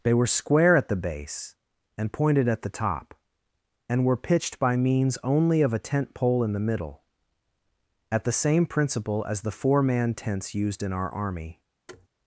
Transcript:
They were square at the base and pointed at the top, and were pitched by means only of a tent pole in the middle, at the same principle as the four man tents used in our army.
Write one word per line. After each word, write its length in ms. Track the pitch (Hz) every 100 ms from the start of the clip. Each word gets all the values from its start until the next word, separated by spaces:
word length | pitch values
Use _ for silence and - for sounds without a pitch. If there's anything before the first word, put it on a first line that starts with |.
They 100 | 120
were 140 | 120 120
square 480 | - - 147 175
at 120 | 165 -
the 80 |
base 600 | 95 90 76 73 - - _ _ _ _ -
and 140 | 107
pointed 360 | - 151 143 120
at 160 | 113
the 60 | 101
top, 440 | - 110 76 - - _ _ _ _ _ _ -
and 180 | 123
were 120 | 127 123
pitched 400 | - 170 - -
by 180 | 127
means 420 | 123 127 131 131 127
only 380 | 123 147 165 165
of 120 | 139
a 60 | 110
tent 340 | - 143 135
pole 300 | - 123 123
in 100 | 113
the 60 | 101
middle, 440 | 107 113 78 69 _ _ _ _ _ _ _ _ _ _ _
at 120 | 113
the 80 | -
same 340 | - 151 160
principle 600 | 170 - 147 117 110 107
as 160 | - 104
the 100 | 107
four 320 | - 131 139
man 300 | 135 123 117
tents 420 | 110 - 98 -
used 260 | 101 104 101
in 80 | 98
our 180 | 92 92
army. 520 | - 101 87 80 - _ _ - - _ _